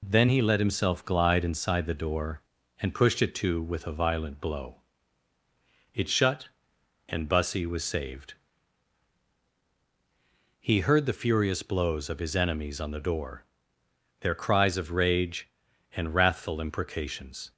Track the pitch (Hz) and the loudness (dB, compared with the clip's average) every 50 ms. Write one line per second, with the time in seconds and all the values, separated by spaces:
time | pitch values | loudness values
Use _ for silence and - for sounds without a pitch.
0 | - 98 101 110 120 123 127 135 117 107 107 101 104 101 95 - 107 92 87 - | -2 4 4 4 6 6 4 4 4 2 2 4 2 0 0 2 0 0 0 0
1 | - - 92 87 87 85 87 90 85 85 80 78 - - 90 87 78 82 82 76 | -2 0 2 4 4 4 4 4 2 0 -2 -4 -2 -2 -2 -2 -2 -2 -4 -4
2 | 80 78 78 78 78 80 78 - _ _ _ _ _ _ _ _ - 98 - - | -4 -4 -4 -4 -4 -6 -8 -10 _ _ _ _ _ _ _ _ -6 -6 0 2
3 | 123 117 - - 117 - - - - 92 85 85 82 85 87 80 - 85 76 78 | 2 2 4 2 -2 -2 -2 -2 -2 0 0 -2 -2 -4 -6 -6 -6 -8 -4 0
4 | 82 82 82 80 80 76 71 73 - 80 76 71 65 64 - _ _ _ _ _ | 0 0 0 0 -4 -6 -8 -6 -6 -4 -4 -4 -8 -10 -14 _ _ _ _ _
5 | _ _ _ _ _ _ _ _ _ _ _ _ _ _ _ _ _ _ _ 107 | _ _ _ _ _ _ _ _ _ _ _ _ _ _ _ _ _ _ _ -4
6 | 95 - - - 135 131 139 143 - - _ _ _ _ _ _ _ _ _ _ | -2 -2 2 2 2 2 2 -2 -12 -20 _ _ _ _ _ _ _ _ _ _
7 | _ - - 82 80 73 90 90 87 - - 98 85 85 85 82 - - - 85 | _ -8 -6 -6 0 2 2 2 2 2 -2 -4 -4 -2 -4 -4 -6 -4 -4 -4
8 | 69 65 65 67 - - - _ _ _ _ _ _ _ _ _ _ _ _ _ | -6 -6 -10 -12 -16 -18 -20 _ _ _ _ _ _ _ _ _ _ _ _ _
9 | _ _ _ _ _ _ _ _ _ _ _ _ _ _ _ _ _ _ _ _ | _ _ _ _ _ _ _ _ _ _ _ _ _ _ _ _ _ _ _ _
10 | _ _ _ _ _ _ _ _ _ _ _ _ _ - 113 98 87 - 147 151 | _ _ _ _ _ _ _ _ _ _ _ _ _ 2 2 4 4 4 4 4
11 | 143 127 104 - - 117 113 110 104 98 92 - - - 98 92 87 85 78 76 | 4 0 -4 -2 0 2 2 2 2 2 0 -2 -4 -2 0 0 2 2 0 -2
12 | 73 - 82 73 87 78 85 92 90 87 80 78 76 73 71 73 80 73 76 76 | -4 -6 -6 -6 -6 -2 0 0 0 0 0 -4 -6 -8 -8 -8 -6 -6 -6 -4
13 | 69 90 82 80 71 65 - - _ _ _ _ _ _ _ _ _ _ _ _ | -4 -2 -2 -2 -6 -8 -12 -16 _ _ _ _ _ _ _ _ _ _ _ _
14 | _ _ _ _ - 90 82 - - - 104 98 98 98 85 92 82 76 85 90 | _ _ _ _ -4 -4 -4 -2 0 2 4 4 4 4 2 -2 -4 -2 0 2
15 | 90 90 87 90 92 87 85 - - _ _ _ _ _ _ _ _ _ - 92 | 4 4 4 2 0 -2 -4 -12 -12 _ _ _ _ _ _ _ _ _ -6 -4
16 | 85 80 80 90 92 92 87 - - - 80 78 80 78 - - 82 - - 82 | -4 0 4 4 4 4 4 0 -6 -6 -4 -4 -4 -4 -4 -6 -6 -6 -6 -8
17 | 76 69 - - 71 67 65 - - - _ | -6 -6 -8 -10 -12 -14 -14 -16 -16 -16 _